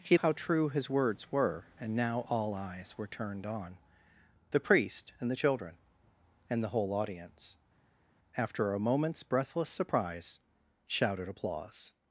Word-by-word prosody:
He 175 Hz, 0 st, +8 dB
how 165 Hz, -2 st, +7 dB
true 160 Hz, 0 st, +2 dB
his 140 Hz, -1 st, -1 dB
words 130 Hz, -6 st, +1 dB
were. 140 Hz, 0 st, +2 dB
And 110 Hz, -2 st, -3 dB
now 120 Hz, 0 st, +1 dB
all 110 Hz, -3 st, +1 dB
eyes 95 Hz, -1 st, -6 dB
were 105 Hz, -1 st, -6 dB
turned 100 Hz, -2 st, -6 dB
on 95 Hz, -5 st, -7 dB, 0.7 s
the -, -, +4 dB
Priest -, -, +4 dB
and 120 Hz, -, -1 dB
the 130 Hz, -, 0 dB
children, 125 Hz, -, +1 dB, 0.7 s
and 115 Hz, -2 st, 0 dB
the 110 Hz, -, -3 dB
whole 100 Hz, -4 st, 0 dB
audience, 100 Hz, -5 st, -4 dB, 0.8 s
after 100 Hz, -2 st, 0 dB
a 100 Hz, -, -1 dB
moment's 145 Hz, +8 st, +2 dB
breathless 135 Hz, +5 st, 0 dB
surprise, 85 Hz, -, +1 dB, 0.5 s
shouted 95 Hz, -1 st, +1 dB
applause. 100 Hz, -, -4 dB
110 Hz, 145 wpm, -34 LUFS, 100-135 Hz, 0.8 s, He